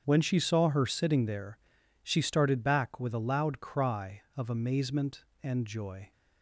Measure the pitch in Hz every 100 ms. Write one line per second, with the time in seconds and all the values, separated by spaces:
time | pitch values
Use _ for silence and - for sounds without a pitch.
0 | - 151 156 180 - 165 165 143 123 -
1 | 170 143 110 101 98 - _ _ _ _
2 | - 170 - 156 139 131 113 143 120 -
3 | 123 113 113 139 156 135 - 143 131 107
4 | 95 101 _ - 120 117 117 135 127 143
5 | 139 - _ _ 143 127 110 110 101 95
6 | 101 _ _ _